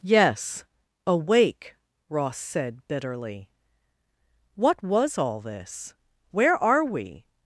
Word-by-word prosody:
"Yes, 190 - +3 0.4
awake!" 215 - +2 0.3
Ross 140 -5 -3
said 125 -2 -6
bitterly. 120 -9 -8 1.1
"What 285 - +2
was 220 +10 0
all 110 -4 -2
this? 105 -4 -12 0.4
Where 260 - +5
are 265 +6 +4
we?" 110 - -7
155 Hz, 95 wpm, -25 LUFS, -, 1.1 s, Where